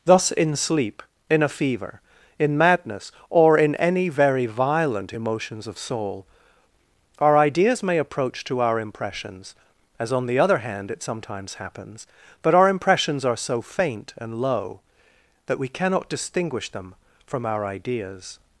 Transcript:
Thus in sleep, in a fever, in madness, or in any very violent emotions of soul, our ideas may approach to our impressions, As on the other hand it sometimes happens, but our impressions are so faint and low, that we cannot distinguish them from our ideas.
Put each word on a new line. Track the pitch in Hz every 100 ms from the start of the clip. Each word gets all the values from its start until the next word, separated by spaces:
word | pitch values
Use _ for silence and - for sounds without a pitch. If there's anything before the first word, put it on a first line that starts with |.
Thus | - 185 -
in | - 160
sleep, | 143 - 160 107 - - _ _
in | 156
a | 147
fever, | - 143 110 95 - _ _ _ _
in | 147 147
madness, | 170 175 - 101 - - -
or | 175 160 156
in | 151
any | 143 170 185 185
very | 139 143 131 120
violent | 107 131 156 156 104 95
emotions | 117 110 110 - 110 107
of | 98
soul, | - 123 101 98 - _ _ _ _ _ _ _ _ _
our | 147 147
ideas | 151 156 208 254
may | 196 170
approach | 139 - 127 -
to | - 127
our | 117 113
impressions, | 107 - 107 - 104 95 95 - _ _ _ _
As | 117
on | 131
the | 123 123
other | 185 165
hand | 113 101 98
it | -
sometimes | - 113 - 98 98
happens, | - 95 - 104 107 - _ - _
but | 160
our | 175 190
impressions | 190 - 185 - 143
are | 127 113
so | - 120
faint | - - 175 107 - -
and | 113 113
low, | 131 117 98 101 _ _ _ _ _ _
that | - 131
we | 131
cannot | - 185 185 -
distinguish | 135 - 185 170 120 -
them | 101 92 - _ _ _
from | 135
our | 117 107 101
ideas. | 98 117 120 95 95 - - _ _